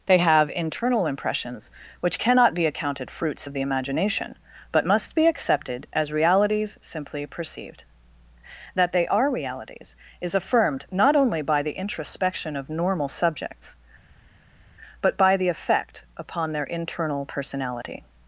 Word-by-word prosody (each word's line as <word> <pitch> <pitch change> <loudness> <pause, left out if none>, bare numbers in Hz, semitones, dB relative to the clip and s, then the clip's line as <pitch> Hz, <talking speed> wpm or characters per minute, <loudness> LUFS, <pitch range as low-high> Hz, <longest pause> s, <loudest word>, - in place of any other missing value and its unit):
They 185 -1 +7
have 155 -4 +5
internal 220 - -1
impressions 125 -4 -3 0.3
which 175 -1 +2
cannot 245 -3 +5
be 170 -2 +1
accounted 145 -4 -3
fruits 155 -3 -3
of 140 - -6
the 135 -1 -2
imagination, 135 +9 -1 0.3
but - - +3
must - - +3
be 320 +1 +5
accepted 140 - +1
as 155 -1 -1
realities 205 +7 +2
simply 145 -2 -4
perceived. 165 +1 -3 0.9
That 180 -1 +2
they 175 -2 +2
are 250 +8 +3
realities - - -7 0.2
is 180 +2 0
affirmed 190 - +1
not 265 +11 +4
only 245 - +3
by 150 0 +1
the 150 -1 -5
introspection 185 -3 -1
of 135 0 -7
normal 165 -2 -1
subjects, 165 0 -2 1.3
but - - +1
by 190 0 +6
the 185 -1 0
effect 165 - -2
upon 160 -2 -5
their 150 -1 -4
internal 165 -4 -4
personality. 135 -3 -4
165 Hz, 140 wpm, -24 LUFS, 145-190 Hz, 1.3 s, They